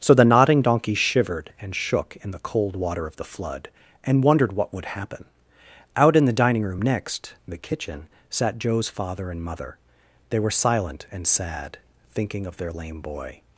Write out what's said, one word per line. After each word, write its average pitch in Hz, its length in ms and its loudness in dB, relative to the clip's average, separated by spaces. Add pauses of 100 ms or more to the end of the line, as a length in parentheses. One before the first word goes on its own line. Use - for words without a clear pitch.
So 139 120 8
the 123 100 8
Nodding 131 380 8
Donkey 117 320 0
shivered 92 560 -2 (100)
and 95 140 -10
shook - 480 -4
in 101 80 -8
the 92 80 -10
cold 101 360 -2
water 85 300 -4
of 78 120 -12
the - 60 -8
flood, 71 460 -10 (340)
and 135 200 2
wondered 139 300 4
what 98 200 -4
would 92 120 -8
happen. - 400 -12 (720)
Out 151 200 6
in 151 100 8
the 123 80 2
dining 120 300 2
room, 92 180 -4
next - 540 -4 (120)
the 85 120 -12
kitchen, 78 500 -8 (220)
sat 113 280 -2
Joe's 113 300 0
father 92 420 -8
and 85 140 -8
mother. 78 340 -10 (520)
They 113 100 0
were 107 120 0
silent 104 600 -2
and 90 160 -6
sad, 76 520 -6 (320)
thinking 101 340 -6
of 87 100 -10
their 87 160 -8
lame 80 300 -10
boy. 71 400 -12 (160)